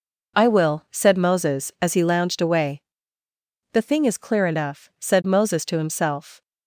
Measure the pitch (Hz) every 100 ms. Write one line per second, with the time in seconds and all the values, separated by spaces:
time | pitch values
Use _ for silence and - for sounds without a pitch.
0 | _ _ _ 202 233 208 160 151 _ -
1 | 202 185 175 180 165 135 - _ 175 185
2 | 170 175 175 - 165 165 147 143 _ _
3 | _ _ _ _ _ _ _ 226 - 302
4 | 277 - - 214 180 156 147 147 - _
5 | - 190 185 190 214 165 - 165 156 -
6 | 160 143 - - _ _